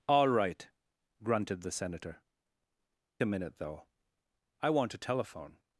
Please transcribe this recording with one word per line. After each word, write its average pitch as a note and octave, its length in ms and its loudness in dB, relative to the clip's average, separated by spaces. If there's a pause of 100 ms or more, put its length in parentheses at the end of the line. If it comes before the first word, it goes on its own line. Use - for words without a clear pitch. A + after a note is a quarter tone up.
"All C#3+ 200 6
right," G#2 400 2 (560)
grunted G#2+ 380 0
the F2 100 -6
Senator. F2 500 -8 (1000)
"A A#2+ 40 2
minute, F#2+ 320 -4
though; D#2 300 -10 (720)
I D3 100 0
want C3+ 200 2
to - 80 -12
telephone." F2 580 -6 (240)